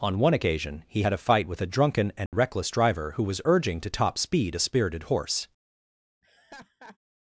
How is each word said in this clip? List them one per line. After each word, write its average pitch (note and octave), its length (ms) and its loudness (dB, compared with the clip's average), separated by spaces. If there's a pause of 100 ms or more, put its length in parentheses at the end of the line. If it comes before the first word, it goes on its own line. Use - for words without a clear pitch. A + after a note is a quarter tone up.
On G2 160 0
one C#3+ 160 4
occasion D#2+ 540 -2
he G#2+ 160 -2
had G2+ 120 2
a F#2+ 60 -2
fight G#2+ 300 2
with F2+ 120 -8
a F#2+ 60 0
drunken A#2+ 500 0
and G2 200 -6
reckless G#2+ 340 0
driver E2+ 460 0
who A2+ 80 0
was F#2+ 200 -2
urging C#3+ 360 2
to - 100 -6
top - 260 0
speed G#2+ 380 0
a E2+ 60 -4
spirited F2+ 440 0
horse. - 440 -4 (1800)